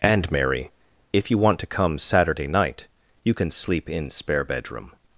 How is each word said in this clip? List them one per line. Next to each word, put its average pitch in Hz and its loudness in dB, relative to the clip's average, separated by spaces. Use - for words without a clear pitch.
And, 101 2
Mary, 65 -2
if 101 0
you 117 4
want 104 4
to - -8
come 82 -2
Saturday 82 2
night 82 -2
you 113 2
can 85 -2
sleep - 0
in 80 -6
spare 73 -2
bedroom." 60 -8